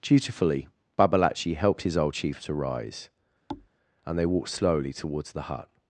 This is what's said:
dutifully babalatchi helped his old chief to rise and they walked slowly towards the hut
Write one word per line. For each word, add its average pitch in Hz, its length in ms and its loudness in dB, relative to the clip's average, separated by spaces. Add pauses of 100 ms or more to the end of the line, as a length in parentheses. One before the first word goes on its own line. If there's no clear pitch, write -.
dutifully 90 640 2 (300)
babalatchi 87 580 4
helped 95 280 2
his 85 140 0
old 76 180 0
chief - 280 -6
to 78 120 -6
rise 64 560 -6 (960)
and 85 120 -2
they 85 80 2
walked 90 220 0
slowly 76 440 0
towards 76 400 -8
the 76 100 -8
hut - 280 -10 (200)